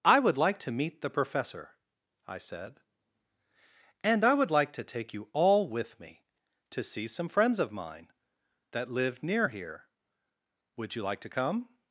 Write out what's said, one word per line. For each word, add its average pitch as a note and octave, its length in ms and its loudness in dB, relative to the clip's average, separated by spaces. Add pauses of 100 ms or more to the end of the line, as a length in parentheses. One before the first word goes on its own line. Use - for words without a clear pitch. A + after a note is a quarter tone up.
"I A3+ 160 8
would G3+ 180 4
like F3+ 220 2
to - 120 -4
meet C#3+ 300 -4
the C#3 100 -4
Professor," B2+ 640 -4 (480)
I F#2+ 140 -10
said. F#2+ 400 -12 (1200)
"And G#3+ 200 4
I B3 100 6
would C#4 160 2
like D3 240 4
to A#2+ 100 -8
take A2+ 300 -6
you G#2+ 180 -10
all F#3+ 380 4
with A2+ 300 -6
me, E2 260 -20 (440)
to B2+ 140 -6
see G#2+ 220 -6
some E3+ 220 -6
friends A3 320 2
of A2+ 140 -2
mine, E2 400 -12 (580)
that A#2+ 160 -6
live B2+ 340 -2
near G3 280 0
here. F2+ 420 -10 (840)
Would A2 200 -8
you A#2 60 -4
like G2 200 -4
to G#2+ 80 -12
come?" F3 400 -2 (220)